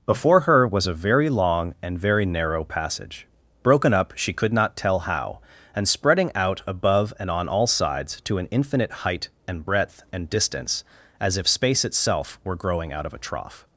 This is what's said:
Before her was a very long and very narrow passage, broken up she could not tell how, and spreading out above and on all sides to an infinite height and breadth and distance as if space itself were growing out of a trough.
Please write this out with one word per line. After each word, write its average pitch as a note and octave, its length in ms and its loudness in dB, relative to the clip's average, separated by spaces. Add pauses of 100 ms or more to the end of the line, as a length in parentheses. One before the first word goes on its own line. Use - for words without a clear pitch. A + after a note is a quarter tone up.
Before D#3+ 360 6
her C#3 260 6
was F#2 200 0
a F2+ 60 -2
very A2 360 2
long F2 520 0
and F2 180 -4
very G#2 260 2
narrow E2 380 0
passage, - 640 -8 (340)
broken C#3 300 4
up F#2+ 240 2
she - 160 -4
could A2 220 0
not A2 220 0
tell F#2+ 240 0
how, D2+ 400 -6 (360)
and G2+ 120 0
spreading E3+ 460 2
out G2 320 -2
above G2+ 540 2
and F#2 100 -6
on F2 180 -2
all G#2+ 180 0
sides C#2+ 560 -2
to G2 160 -4
an F2+ 120 -4
infinite C3 420 -2
height - 360 -4 (180)
and F2 200 -8
breadth F#2+ 480 -2
and F2+ 180 -8
distance - 540 -4 (360)
as G2 160 -2
if F#2 120 -2
space - 360 2
itself - 600 -2
were F#2 120 -4
growing E2 360 -2
out D2+ 140 -6
of D2 80 -8
a B1 40 -16
trough. - 480 -12 (100)